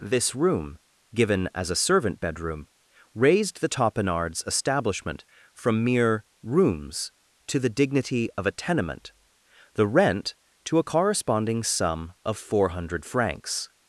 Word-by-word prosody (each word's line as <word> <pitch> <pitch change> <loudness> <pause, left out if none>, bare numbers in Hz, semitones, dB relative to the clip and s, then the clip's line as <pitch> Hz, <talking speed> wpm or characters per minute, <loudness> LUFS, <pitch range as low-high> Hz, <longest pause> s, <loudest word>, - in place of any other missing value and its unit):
This 110 +2 +2
room, 130 - 0 0.3
given 105 -5 +2
as 90 -1 -4
a 90 - -2
servant' 190 - +3
bedroom, 80 -3 -6 0.4
raised 185 - +4
the 160 - +1
Topinards' 95 - -1
establishment - - -1 0.3
from 115 -2 0
mere 115 -3 +3 0.2
"rooms" 110 - 0 0.4
to 145 - 0
the 130 - +1
dignity 130 -2 0
of - - -4
a - - +3
tenement, - - -3 0.6
the 110 - +3
rent 100 - +3 0.3
to 160 - +1
a 165 - +4
corresponding 115 - +1
sum 80 -5 -1
of 110 -1 -3
four 100 -3 +1
hundred 85 -2 -7
francs. - - -2
110 Hz, 130 wpm, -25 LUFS, 90-130 Hz, 0.6 s, raised